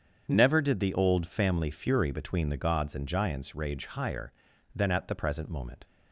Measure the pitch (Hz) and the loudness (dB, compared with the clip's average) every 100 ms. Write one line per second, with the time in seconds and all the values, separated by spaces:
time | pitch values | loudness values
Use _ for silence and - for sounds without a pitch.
0 | _ _ - 101 131 156 139 107 95 95 | _ _ 0 4 6 4 2 2 2 4
1 | 95 92 85 - 98 87 78 - - 131 | 4 4 0 0 2 2 0 -2 0 2
2 | 76 69 - 90 76 71 82 80 73 73 | 2 -2 -4 -2 0 0 0 0 -2 -4
3 | 71 90 101 69 67 76 76 71 - 135 | -2 -2 0 -4 -6 -6 -4 -4 -8 -6
4 | 127 62 55 _ _ _ _ - 101 90 | -6 -6 -10 _ _ _ _ -2 2 2
5 | - 101 76 73 78 78 60 57 - _ | -2 -2 -2 -2 -4 -6 -6 -10 -20 _
6 | _ | _